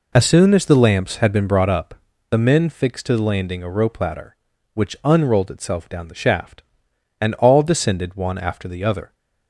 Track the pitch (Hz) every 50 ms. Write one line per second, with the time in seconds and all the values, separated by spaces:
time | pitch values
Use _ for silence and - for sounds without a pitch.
0 | _ _ _ 123 - - - 165 185 196 202 185 - - 151 131 120 110 101 95
1 | 92 - - - 117 107 101 104 101 95 101 95 95 98 92 82 78 _ - _
2 | _ _ _ _ _ _ - 113 113 123 139 160 170 160 - - - 127 - -
3 | - - 123 113 107 107 104 98 92 87 90 90 87 90 90 104 110 113 - -
4 | 95 80 76 69 - - _ _ _ _ _ _ _ _ _ 107 104 - - _
5 | - 139 160 165 156 131 113 101 92 - - - - - 90 87 - _ - 87
6 | 85 82 - - - 123 104 85 - - - - _ _ _ _ _ _ _ _
7 | _ _ _ _ 107 110 107 - 120 123 135 147 151 156 170 - - 120 95 87
8 | 90 87 92 95 92 92 92 92 90 87 85 _ - 92 90 87 95 110 104 92
9 | - _ _ _ _ _ _ _ _